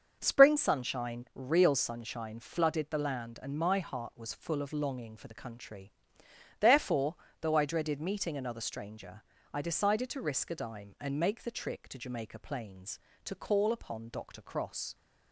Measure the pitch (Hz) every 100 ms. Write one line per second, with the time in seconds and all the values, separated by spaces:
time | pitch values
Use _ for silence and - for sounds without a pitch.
0 | _ _ - - 285 302 - 143 123 131
1 | 120 120 123 - 131 170 175 135 - 120
2 | 117 123 110 113 - - 165 156 151 151
3 | 147 131 117 117 139 147 170 196 165 131
4 | 117 - 113 - - 147 143 151 143 127
5 | 113 110 - - 127 117 - 101 98 _
6 | _ - - - - - 220 285 - 151
7 | 139 - - _ 160 156 151 165 156 143
8 | 165 202 175 147 127 113 - - 104 107
9 | 92 98 _ _ _ 147 160 160 202 214
10 | 254 285 170 131 - 160 117 107 101 -
11 | 139 143 175 226 240 - - 117 - 123
12 | 127 123 110 110 - 135 107 95 98 -
13 | _ _ - 190 - 202 214 233 - 113
14 | 113 123 - - - 156 110 - - -
15 | _ _ _